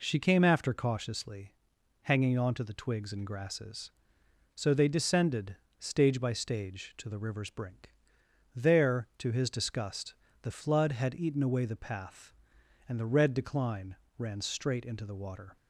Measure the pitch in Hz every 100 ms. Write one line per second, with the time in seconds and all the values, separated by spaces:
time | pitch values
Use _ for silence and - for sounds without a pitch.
0 | - 147 - 185 180 165 - 120 123 113
1 | - 107 - 101 101 _ _ _ _ _
2 | - 135 131 123 123 123 110 - - 110
3 | 101 101 101 101 98 - - - - _
4 | _ _ _ _ _ - 151 143 143 156
5 | - 180 175 120 98 98 _ _ - -
6 | 139 131 123 117 - 113 95 95 - -
7 | 110 104 110 107 101 - 95 - - _
8 | _ _ _ _ _ 120 139 170 139 123
9 | 113 _ 123 117 127 - - - 101 -
10 | - - _ _ 120 - 147 151 156 120
11 | 131 131 165 143 135 127 120 110 - 101
12 | 92 - - _ _ - _ _ - 120
13 | 113 139 151 123 - 143 123 101 95 92
14 | _ - 113 101 - - 151 123 120 107
15 | 104 98 98 92 98 -